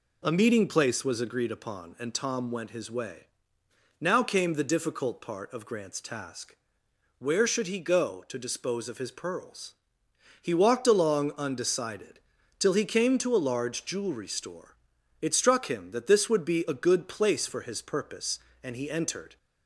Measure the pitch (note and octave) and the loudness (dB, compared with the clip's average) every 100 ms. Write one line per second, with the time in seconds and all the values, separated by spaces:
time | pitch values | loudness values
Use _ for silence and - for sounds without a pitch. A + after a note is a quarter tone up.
0 | _ _ C#3+ E3+ A#3 A#3 F#3 D#3+ C3+ A#2 | _ _ 0 4 6 6 6 4 4 2
1 | C3+ A#2 A#2 B2 A#2 G#2 A#2 G2 E2+ - | -2 -2 -2 -2 -4 -4 -8 -10 -14 -12
2 | A#2+ - C#3 B2+ B2 A#2 A2 A#2 G#2 A#2 | -8 -6 -4 -4 -4 -6 -8 -10 -8 -6
3 | A2 D#2+ _ _ _ _ _ _ _ _ | -6 -12 _ _ _ _ _ _ _ _
4 | D#3+ A#3 A3+ G3 F3 D3+ C3+ D#3+ D#3+ D3+ | 2 2 4 2 2 0 0 0 -2 -4
5 | B2+ - - G2+ G#2 B2 G#2+ A2 F#2+ - | -4 -4 -10 -10 -10 -12 -10 -10 -10 -12
6 | - A2+ F2 - - _ _ _ _ _ | -10 -12 -12 -16 -18 _ _ _ _ _
7 | _ _ B2+ E3+ A3+ - F3+ G3 D3+ F3 | _ _ -2 2 2 0 -4 -6 2 4
8 | B2+ F#2 - C3 A#2+ - C3 A#2+ A2+ A2+ | 4 -4 -12 -10 -8 -6 -4 -4 -6 -8
9 | B2+ - F3 E3+ - - - _ _ _ | -10 -8 -8 -8 -12 -16 -18 _ _ _
10 | _ _ _ _ - E3+ G#3 B3 B3 G#3 | _ _ _ _ -2 4 6 6 6 6
11 | D#3 D3 D3 D3 C#3+ B2 A#2 - A2+ G#2 | 6 2 0 -4 -6 -4 -4 -4 -6 -8
12 | - - _ _ _ _ G3 F#3+ G#3+ A3+ | -14 -20 _ _ _ _ 2 2 2 2
13 | A#3+ C4 B3 A#3 C#3 B2 A#2+ A#2 - F#3 | 4 2 2 2 2 0 -2 -4 -8 -6
14 | G3+ B2 F#2+ - - E2+ - _ _ _ | -4 -6 -8 -10 -10 -16 -20 _ _ _
15 | _ _ D#3 - B3 B3+ - A2+ F2 A#2 | _ _ 0 4 4 4 0 -6 -6 -8
16 | A2 G3+ G#3 A3 D#3 E3+ E3+ C3+ F3 F#3 | 4 4 6 2 2 0 0 0 4 4
17 | F#3 - G#3 C#3+ - A#2+ A#2+ G#2+ - D3+ | 0 0 0 0 -2 -6 -8 -10 -6 -6
18 | - F#2 - - _ _ B2+ A#2+ C#3+ D#3 | -6 -10 -8 -8 _ _ -12 -8 -6 -4
19 | E3 F#2 D#2+ - _ _ | -4 -6 -12 -20 _ _